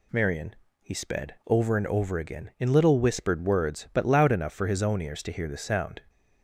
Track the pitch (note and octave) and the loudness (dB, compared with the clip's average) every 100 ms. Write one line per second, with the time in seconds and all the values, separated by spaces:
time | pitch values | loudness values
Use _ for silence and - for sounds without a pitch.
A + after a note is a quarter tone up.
0 | _ A#2 G2+ E2 E2 - _ _ - F#2+ | _ 0 0 0 -6 -14 _ _ -10 -10
1 | - - - - - A2+ A2+ G#2+ G2+ G#2 | -6 -6 -6 -14 0 2 2 0 0 -2
2 | F#2+ F2+ D#2 D#2 - _ B2 C#3+ E3 C3+ | 0 -4 -6 -10 -12 _ 2 6 6 4
3 | A#2+ - - E2+ F2+ G2 D#2 D#2 - B2 | 2 0 -2 0 2 0 0 -4 -4 -2
4 | - C#3 D3+ G#2 D2+ - G2 F#2+ G#2+ G#2 | 2 4 4 2 -2 -4 -2 0 0 -2
5 | D2+ D2+ - F2 D#2+ C#2+ - G#2 D#2 - | -4 -8 -8 -6 -6 -6 -4 -4 -4 -10
6 | - _ _ _ | -20 _ _ _